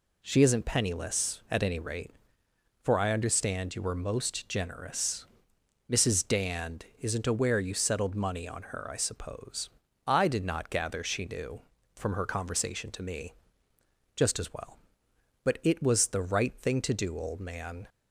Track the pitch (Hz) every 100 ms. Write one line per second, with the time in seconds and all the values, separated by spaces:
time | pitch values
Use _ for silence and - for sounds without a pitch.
0 | _ _ - 131 139 120 - 127 101 82
1 | 78 - - - - - 98 80 78 85
2 | - - _ _ _ _ _ _ - 104
3 | 104 110 113 - 110 92 92 - 92 90
4 | 95 113 - - - 101 87 - 85 -
5 | - - - - _ _ _ _ - 120
6 | 127 101 - 104 92 87 82 82 - _
7 | 113 113 123 113 127 113 92 101 - 107
8 | 98 101 98 87 85 80 - - - -
9 | - - - - - - - _ _ _
10 | - 139 190 117 92 82 82 87 82 90
11 | - - 90 85 73 - - _ _ -
12 | 110 95 92 98 90 87 92 92 - -
13 | 92 78 - - _ _ _ _ _ _
14 | _ - 127 - 87 - - - _ _
15 | _ _ _ _ 131 - 160 165 135 113
16 | - 98 92 98 123 - 135 131 - 101
17 | 95 80 82 92 90 85 82 85 - _
18 | _